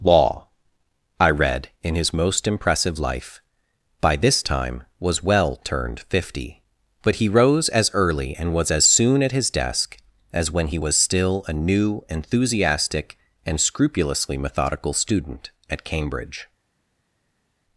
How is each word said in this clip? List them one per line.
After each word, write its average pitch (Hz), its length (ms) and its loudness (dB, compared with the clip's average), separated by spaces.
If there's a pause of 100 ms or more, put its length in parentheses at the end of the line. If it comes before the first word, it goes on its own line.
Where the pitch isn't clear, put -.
"Law," 82 440 4 (720)
I 85 100 6
read 69 400 0 (140)
in 82 100 -2
his 82 180 -2
most 87 360 -2
impressive 87 500 -2
Life, 64 420 -6 (600)
"by 78 160 2
this 117 260 2
time 64 440 -6 (140)
was 87 220 -2
well 87 360 2
turned 64 420 -6
fifty, - 640 -6 (400)
but 107 140 0
he 110 120 2
rose 135 400 4
as 110 240 2
early 76 440 0
and 82 140 -2
was 82 200 0
as 78 160 2
soon 127 340 4
at 135 100 0
his 127 200 -2
desk - 480 -4 (340)
as 82 160 0
when 82 200 0
he 80 120 -2
was 78 180 -2
still 92 520 0
a 82 60 -4
new, 101 580 0
enthusiastic, 87 1040 -2 (260)
and 78 160 -4
scrupulously 78 800 -2
methodical 69 560 -4
student 71 560 -4 (180)
at - 160 -8
Cambridge." 71 640 -8 (1300)